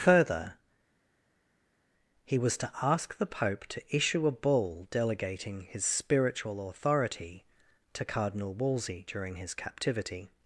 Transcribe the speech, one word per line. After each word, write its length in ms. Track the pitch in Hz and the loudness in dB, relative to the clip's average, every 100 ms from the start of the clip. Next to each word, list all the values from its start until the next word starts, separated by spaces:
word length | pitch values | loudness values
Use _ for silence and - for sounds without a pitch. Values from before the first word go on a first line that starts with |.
Further, 500 | 185 180 151 82 82 - _ _ _ _ _ _ _ _ _ _ _ _ _ _ _ _ | 10 8 6 0 -4 -12 _ _ _ _ _ _ _ _ _ _ _ _ _ _ _ _
he 140 | - 131 | 0 2
was 180 | 120 - | 2 0
to 160 | 120 - | -6 -2
ask 380 | 131 165 - - | 2 2 -2 -6
the 80 | 208 | -6
Pope 400 | - 107 101 - | 0 -2 -2 -8
to 180 | - - | -12 -2
issue 320 | 147 - 170 156 | 0 0 2 0
a 60 | |
bull 560 | 131 143 135 92 82 92 | 2 4 4 2 -6 -4
delegating 800 | 120 113 107 95 95 - 98 87 | 0 0 0 -4 -6 -8 -10 -10
his 160 | 104 | -6
spiritual 880 | - - - 139 127 - 110 101 95 | -2 -4 2 4 4 0 -6 -6 -8
authority 720 | - 147 147 117 - 85 92 _ _ _ _ _ | -4 0 2 0 -4 -12 -14 _ _ _ _ _
to 140 | - - | -10 -4
Cardinal 480 | 117 104 101 98 | 0 0 -2 -6
Wolsey 500 | 98 135 131 - 90 92 | -2 0 0 -4 -10 -8
during 300 | 104 92 90 | -8 -6 -8
his 180 | 92 | -10
captivity. 760 | - - - - 110 - 92 95 _ | -8 -10 -4 -4 -2 -6 -10 -14 _